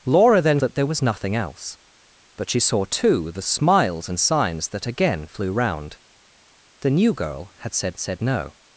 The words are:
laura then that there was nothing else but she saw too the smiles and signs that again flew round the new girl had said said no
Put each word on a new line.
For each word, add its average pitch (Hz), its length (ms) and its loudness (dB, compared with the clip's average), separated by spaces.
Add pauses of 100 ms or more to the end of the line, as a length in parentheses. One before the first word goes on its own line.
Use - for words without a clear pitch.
laura 196 360 6
then 147 180 4
that 135 180 0
there 139 100 2
was 156 160 -4
nothing 107 320 0
else 92 440 -6 (580)
but - 140 -6
she 123 100 0
saw 101 240 0
too 95 480 0
the 92 100 -10
smiles 143 640 0
and 90 120 -4
signs 95 500 0
that - 160 -8
again 120 400 -2
flew 95 260 -4
round 90 460 -4 (840)
the 139 80 0
new 185 240 2
girl 78 460 -8
had - 140 -8
said 92 240 -4
said - 240 -6
no 110 320 -2 (220)